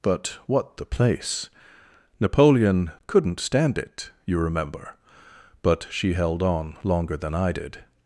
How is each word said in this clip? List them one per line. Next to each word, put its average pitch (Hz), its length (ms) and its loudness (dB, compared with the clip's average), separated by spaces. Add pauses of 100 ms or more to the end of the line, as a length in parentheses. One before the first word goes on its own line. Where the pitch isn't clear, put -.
But - 460 -2
what 127 300 -2
the - 80 -10
place! - 640 -2 (680)
Napoleon 104 720 4 (160)
couldn't 87 320 2
stand 139 380 0
it, - 340 -10 (140)
you 87 120 0
remember, 80 580 -4 (680)
but 85 280 2
she 92 240 -2
held 85 320 0
on 82 400 -2
longer 85 340 0
than 78 180 -6
I 90 180 0
did. - 340 -8 (200)